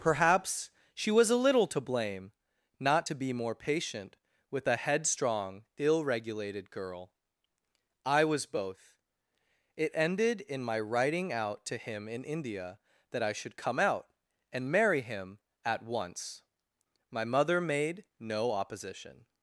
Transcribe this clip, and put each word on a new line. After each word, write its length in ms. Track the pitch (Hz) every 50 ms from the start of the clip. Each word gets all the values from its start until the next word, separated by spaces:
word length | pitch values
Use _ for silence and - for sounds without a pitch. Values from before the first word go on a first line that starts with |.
Perhaps 680 | - 160 151 139 170 165 180 190 - - - - - - _ _ _ _ _
she 160 | - - 220
was 180 | 214 226 233 208
a 60 | 240
little 320 | 240 254 277 269 247 202
to 120 | - - 151
blame 520 | 127 123 127 120 113 104 98 92 95 101 _ _ _ _ _ _ _ _ _ _
not 280 | 131 139 147 165 165
to 120 | - 160
be 160 | 127 131 131
more 240 | 123 120 117 113 110
patient 580 | _ - 147 147 170 - - - 110 95 98 - _ _ _ _ _ _ _
with 160 | 139 135 -
a 120 | 135 120
headstrong, 880 | 117 - 147 143 156 156 - - - 147 120 110 107 98 95 95 98 107 _ _
ill 280 | - 143 151 160 165 156
regulated 680 | 139 120 117 113 113 107 107 104 101 98 104 92 _
girl. 420 | - 107 95 92 90 90 90 _ _ _ _ _ _ _ _ _ _ _ _ _ _ _ _ _ _ _ _
I 180 | 131 143 151
was 240 | 156 156 156 139 -
both. 500 | _ - - 98 95 95 _ - - _ _ _ _ _ _ _ _ _ _ _ _ _ _ _ _ _
It 160 | - 160 156
ended 480 | - 156 156 165 185 185 220 233 240 190
in 220 | - - 139 135
my 160 | 123 117 110 110
writing 540 | 107 107 117 120 127 147 160 175 185 185
out 320 | 120 117 110 104 104 - _
to 120 | - 127
him 300 | 113 - 127 110 104 104
in 160 | 110 117 120
India 560 | 131 151 151 165 147 120 104 95 90 90 95 _ _ _ _ _ _ _
that 140 | - 123 113
I 80 | 107
should 240 | 104 - - 117 -
come 240 | - - 131 120 147
out 320 | 190 196 123 92 - _ _ _ _ _ _ _ _ _
and 180 | - 127 127 131
marry 300 | 160 202 226 214 175 139
him 400 | 110 113 113 98 95 92 101 - _ _ _ _ _
at 180 | 117 113 -
once. 600 | 110 113 120 113 92 87 95 - - - - - _ _ _ _ _ _ _ _ _ _ _ _ _ _
My 140 | - 113 113
mother 360 | 117 123 139 147 151 175 175
made 440 | 175 160 147 143 147 160 175 202 - _ _ _
no 320 | 117 110 107 107 113 123
opposition." 760 | 107 98 98 - 110 98 - 95 95 - - - - 127 123 _ _ _